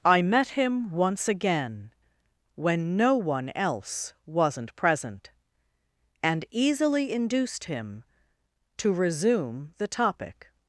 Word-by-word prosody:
I 180 +1 +8
met 250 +9 +4
him 250 -5 0
once 185 +5 0
again 145 - -1 0.6
when 170 +2 0
no 250 +5 +5
one 135 - -2
else 160 - -3
wasn't 150 -8 -1
present, 130 - 0 0.9
and 160 0 +1
easily 285 +3 +2
induced 240 +2 -1
him 115 - -8 0.7
to 210 -2 +2
resume 170 - 0
the 210 - -3
topic. 220 -3 -3
180 Hz, 105 wpm, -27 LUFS, 150-235 Hz, 0.9 s, I